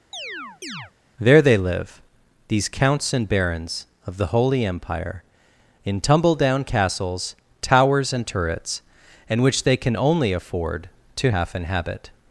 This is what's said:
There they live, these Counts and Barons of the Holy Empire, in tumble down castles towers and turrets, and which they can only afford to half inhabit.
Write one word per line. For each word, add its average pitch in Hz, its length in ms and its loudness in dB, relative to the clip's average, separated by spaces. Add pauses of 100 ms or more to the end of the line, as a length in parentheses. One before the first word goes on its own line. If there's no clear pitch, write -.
(1200)
There 135 220 8
they 135 160 4
live, 90 460 -4 (460)
these 107 200 0
Counts 139 460 0
and 117 120 0
Barons 87 600 -2 (200)
of 92 120 -10
the 101 80 0
Holy 123 400 0
Empire, 87 580 -6 (580)
in 98 200 -4
tumble 160 320 4
down 139 280 0
castles 92 720 -2 (280)
towers 135 500 4
and 120 140 -4
turrets, - 560 -4 (440)
and 113 160 0
which 135 220 2
they 127 140 4
can 117 180 0
only 131 380 2
afford 82 560 -6 (260)
to 127 160 0
half 90 260 -2
inhabit. 90 580 -6 (180)